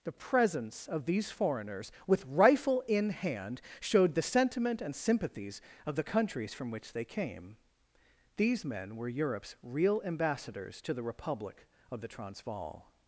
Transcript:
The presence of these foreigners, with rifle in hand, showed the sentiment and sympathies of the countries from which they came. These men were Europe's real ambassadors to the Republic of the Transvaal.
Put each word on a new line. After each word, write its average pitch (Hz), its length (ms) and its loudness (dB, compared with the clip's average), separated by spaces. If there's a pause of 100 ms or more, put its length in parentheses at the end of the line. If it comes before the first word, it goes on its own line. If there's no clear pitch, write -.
The 165 80 -6
presence 165 760 0
of 156 180 -2
these 190 240 0
foreigners, 107 600 -2 (160)
with 185 200 4
rifle 247 600 6
in 208 240 2
hand, 120 500 -4 (180)
showed 185 360 6
the 160 80 4
sentiment 240 600 2
and 151 140 -6
sympathies 131 680 -2 (240)
of 143 120 -2
the 151 80 0
countries 185 500 -2
from 123 160 -6
which 110 220 -8
they 117 120 -2
came. 104 520 -8 (800)
These 226 280 2
men 104 300 -6
were 117 140 -6
Europe's 123 520 -4
real 165 440 0
ambassadors 147 800 -4
to 156 120 -4
the 120 80 -4
Republic 113 640 -8 (240)
of 117 100 -8
the 110 80 -10
Transvaal. 98 840 -10 (140)